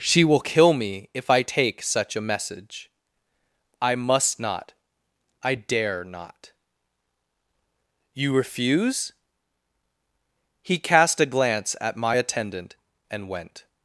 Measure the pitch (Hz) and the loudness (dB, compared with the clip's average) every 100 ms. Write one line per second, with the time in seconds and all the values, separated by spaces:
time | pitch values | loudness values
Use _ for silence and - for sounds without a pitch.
0 | - 170 160 143 - 165 170 143 107 98 | 2 4 6 4 4 6 6 6 -4 -8
1 | 101 131 - 127 127 - 123 - - 113 | -10 -10 2 2 2 0 0 -2 -4 -4
2 | 104 107 107 104 - - 101 - - _ | -2 -6 -4 -4 -6 -14 -16 -18 -20 _
3 | _ _ _ _ _ _ _ _ 123 123 | _ _ _ _ _ _ _ _ -2 -2
4 | 123 131 - - 113 92 - _ _ _ | 2 2 2 -4 -6 -8 -10 _ _ _
5 | _ _ _ _ 127 131 104 117 107 90 | _ _ _ _ -4 -4 -2 -2 -2 -6
6 | 92 90 85 _ - _ _ _ _ _ | -10 -14 -16 _ -20 _ _ _ _ _
7 | _ _ _ _ _ _ _ _ _ _ | _ _ _ _ _ _ _ _ _ _
8 | _ 135 139 131 120 - 123 151 240 262 | _ -4 0 0 0 -4 0 2 0 -4
9 | - _ _ _ _ _ _ _ _ _ | -10 _ _ _ _ _ _ _ _ _
10 | _ _ _ _ _ _ - 175 - 165 | _ _ _ _ _ _ -4 -4 4 4
11 | 165 - 147 127 127 107 95 - 110 113 | 4 2 0 2 2 0 -4 -6 -6 -4
12 | 113 123 120 - 107 92 87 - _ _ | 0 0 0 -4 -6 -8 -12 -20 _ _
13 | _ 107 95 92 82 - _ _ | _ -12 -8 -10 -12 -20 _ _